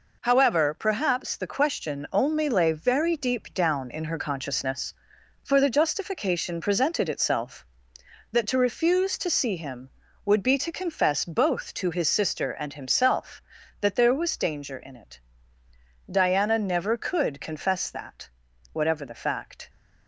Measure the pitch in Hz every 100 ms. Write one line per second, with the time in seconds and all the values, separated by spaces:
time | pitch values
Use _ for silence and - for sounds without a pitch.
0 | _ _ 240 247 262 175 151 156 214 214
1 | 294 254 - - 180 - 285 - - 143
2 | 147 196 285 311 302 214 165 156 247 262
3 | 339 330 254 247 - - 170 143 127 -
4 | 156 160 151 135 143 131 135 135 - _
5 | _ _ _ _ - 277 269 277 311 -
6 | 370 381 196 175 - 170 208 202 285 339
7 | 165 - - 123 123 - - _ _ -
8 | - - _ 240 226 262 247 - 330 359
9 | 381 - 349 - 240 170 160 123 131 _
10 | _ _ - 208 247 269 - - 359 -
11 | 165 147 - 165 302 262 - - 180 165
12 | 165 - 202 - 135 - 147 151 131 -
13 | 254 180 - - _ - - _ 202 220
14 | 240 269 339 - 165 147 139 135 135 127
15 | - - _ _ _ _ _ - _ _
16 | - 190 180 190 208 220 196 175 185 233
17 | - 359 190 139 - 156 190 185 - 123
18 | 110 - - _ _ _ _ 160 156 156
19 | 131 120 151 123 - - - _ _ _